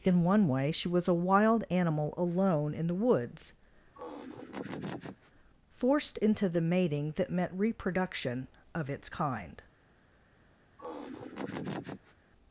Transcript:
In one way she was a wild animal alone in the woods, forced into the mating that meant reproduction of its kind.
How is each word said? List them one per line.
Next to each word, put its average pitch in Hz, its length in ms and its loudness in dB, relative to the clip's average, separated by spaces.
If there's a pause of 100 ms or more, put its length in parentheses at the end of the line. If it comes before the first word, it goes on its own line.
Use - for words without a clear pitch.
In 180 200 6
one 190 240 6
way 135 240 2
she - 160 -4
was 175 200 2
a 185 60 4
wild 196 560 4
animal 160 480 2
alone 175 560 2
in 160 140 -2
the 175 80 0
woods, 185 580 0 (2250)
forced - 480 0
into 208 300 2
the 170 140 2
mating 165 540 2
that - 140 -2
meant 180 220 0
reproduction 180 960 -2 (260)
of 156 140 -6
its - 220 -8
kind. 120 560 -6 (3000)